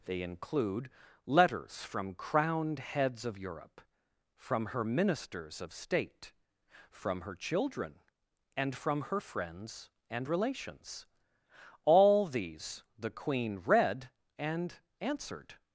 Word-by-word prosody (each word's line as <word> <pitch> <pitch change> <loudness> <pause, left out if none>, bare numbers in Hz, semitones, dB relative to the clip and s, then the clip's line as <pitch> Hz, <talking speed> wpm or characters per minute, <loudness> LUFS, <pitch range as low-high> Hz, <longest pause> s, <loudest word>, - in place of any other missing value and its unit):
They 90 -1 -3
include 95 +7 -3 0.4
letters 175 +7 +5
from 95 -2 -5
crowned 155 - +1
heads 130 -2 -1
of 115 -4 -4
Europe, 90 -6 -11 0.5
from 110 -1 -2
her 115 +1 -2
ministers 115 - -1
of - - -9
State, - - -3 0.6
from 90 -1 -4
her 95 +1 -9
children, 155 - -2 0.6
and 135 -1 0
from 145 +1 -1
her 195 +9 -1
friends 100 - -8 0.2
and 120 +4 -4
relations. 210 - -3 0.8
All 200 +6 +9
these 95 - -6
the - - -4
Queen 120 -8 -2
read 125 +7 +4 0.3
and 165 +3 -3 0.2
answered. 280 +9 -5
130 Hz, 110 wpm, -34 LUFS, 95-160 Hz, 0.8 s, All